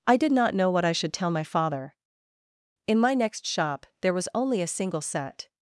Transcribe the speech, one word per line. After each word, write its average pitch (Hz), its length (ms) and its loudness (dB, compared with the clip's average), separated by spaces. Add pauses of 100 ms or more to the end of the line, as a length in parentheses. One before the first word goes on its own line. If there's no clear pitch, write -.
I 247 100 6
did 302 140 2
not 254 220 2
know 185 180 2
what 180 140 2
I 170 60 4
should 165 220 -4
tell 175 180 -2
my 160 120 -2
father. 151 520 -2 (920)
In 214 120 4
my 247 140 4
next 233 320 -2
shop 151 400 -4 (160)
there 185 120 2
was 180 200 -2
only 247 280 0
a 170 60 -2
single 170 340 -4
set. - 460 -8 (180)